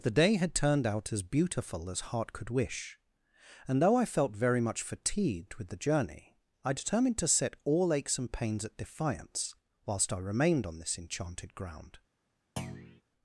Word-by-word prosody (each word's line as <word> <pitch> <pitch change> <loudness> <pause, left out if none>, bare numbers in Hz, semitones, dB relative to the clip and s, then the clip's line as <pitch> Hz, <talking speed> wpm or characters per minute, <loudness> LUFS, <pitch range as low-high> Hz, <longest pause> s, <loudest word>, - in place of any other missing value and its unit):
The 125 - 0
day 175 - +6
had 185 -4 -1
turned 145 -3 +3
out 105 -2 -2
as 105 -3 -1
beautiful 95 - -2
as 90 0 -2
heart 115 -2 -5
could 110 - -11
wish; 125 0 -3 0.7
and 130 +2 +2
though 200 +7 +7
I 245 -3 +4
felt 140 - +1
very 125 +3 +2
much 110 -2 -1
fatigued 145 - -2
with - - -11
the - - -10
journey, 150 -3 -1 0.3
I 130 - +1
determined 225 - +1
to 165 - +1
set - - +5
all 165 +4 +4
aches 140 -2 +1
and 125 -3 -6
pains 110 -2 -3
at 110 - -11
defiance - - -4 0.3
whilst 105 0 +2
I 95 - -5
remained 120 - +2
on 80 -1 -11
this 80 +2 -3
enchanted 90 +1 -9
ground. 85 -5 -13
120 Hz, 170 wpm, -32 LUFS, 100-155 Hz, 0.7 s, though